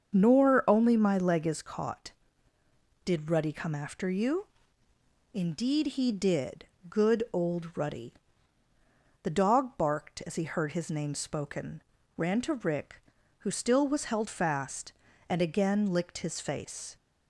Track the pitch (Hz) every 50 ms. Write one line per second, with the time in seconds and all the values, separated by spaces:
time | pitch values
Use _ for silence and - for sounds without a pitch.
0 | _ _ - 190 190 233 254 269 277 269 269 - - - 208 220 233 240 240 226
1 | 214 202 196 190 180 180 170 165 156 160 151 - - - - - 156 123 - _
2 | _ - _ _ _ _ _ _ _ _ _ _ _ _ _ _ _ _ _ _
3 | _ - 175 156 151 151 165 160 156 156 147 - - 170 151 143 147 - - -
4 | - 185 185 190 220 254 311 370 427 _ _ _ _ _ _ _ _ _ _ _
5 | _ _ _ _ _ _ - 196 175 170 151 - 226 262 285 302 294 285 - -
6 | 254 247 214 185 202 190 175 147 127 110 - - - _ _ _ - 175 - 214
7 | 208 220 233 214 233 - - 180 175 175 175 175 165 165 - - 147 147 147 127
8 | 117 120 _ _ _ _ _ _ _ _ _ _ _ _ _ _ _ _ _ _
9 | _ _ _ _ - - 151 202 190 190 233 269 269 240 - - 165 147 151 156
10 | - - _ - - - - - 165 - - 175 156 147 143 175 156 - 160 151
11 | 147 147 143 - - - - 156 143 - - 143 135 143 160 156 _ _ _ _
12 | _ _ _ - 165 175 190 240 247 - 311 233 - 175 151 139 - _ - -
13 | _ _ _ _ _ _ _ _ - 208 - - - 233 247 269 294 269 285 285
14 | - - 233 208 220 - - - 185 160 147 139 135 - - - - - _ _
15 | _ _ _ _ _ - 190 170 180 165 151 208 196 190 202 208 208 196 175 175
16 | 175 - _ - - 165 - - - - 143 135 - - - - - - - _
17 | _ _ _ _ _